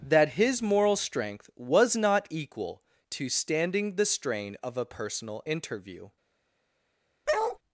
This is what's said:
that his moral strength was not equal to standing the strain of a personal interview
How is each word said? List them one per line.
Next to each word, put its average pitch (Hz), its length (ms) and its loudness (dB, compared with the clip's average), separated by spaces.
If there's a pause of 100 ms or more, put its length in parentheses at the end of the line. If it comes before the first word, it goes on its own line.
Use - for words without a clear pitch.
that 151 280 6
his 233 320 2
moral 208 340 4
strength 104 600 -6
was 175 400 4
not 208 360 2
equal 117 520 -8 (280)
to 131 180 -6
standing 180 680 -2
the 208 80 2
strain 104 580 -4
of 123 140 -6
a 123 80 -2
personal 107 600 -8
interview 101 680 -8 (1600)